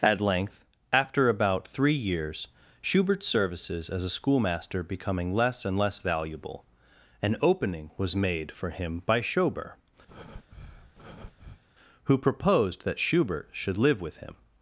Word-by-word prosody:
At 105 Hz, -2 st, +6 dB
length, 100 Hz, -1 st, -1 dB, 0.3 s
after 135 Hz, -1 st, +4 dB
about 100 Hz, -4 st, +1 dB
three 140 Hz, +9 st, +2 dB
years, 85 Hz, -, -3 dB, 0.3 s
Schubert's 195 Hz, +1 st, +2 dB
services 85 Hz, -3 st, -1 dB
as 95 Hz, -1 st, -4 dB
a 95 Hz, -, -3 dB
schoolmaster 95 Hz, -7 st, 0 dB
becoming 90 Hz, 0 st, -4 dB
less 125 Hz, +3 st, +1 dB
and 95 Hz, -1 st, -2 dB
less 100 Hz, 0 st, 0 dB
valuable, 80 Hz, -5 st, -5 dB, 0.6 s
an 105 Hz, +2 st, 0 dB
opening 90 Hz, -, +1 dB
was 95 Hz, -2 st, -1 dB
made 90 Hz, -6 st, -1 dB
for -, -, -7 dB
him 85 Hz, -1 st, -7 dB
by 115 Hz, +2 st, +3 dB
Schober, 180 Hz, +2 st, -1 dB, 2.3 s
who -, -, +4 dB
proposed -, -, +2 dB
that -, -, -3 dB
Schubert -, -, +1 dB
should 95 Hz, 0 st, -4 dB
live 130 Hz, -7 st, +4 dB
with 80 Hz, -, -9 dB
him. -, -, -15 dB
95 Hz, 130 wpm, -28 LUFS, 90-115 Hz, 2.3 s, At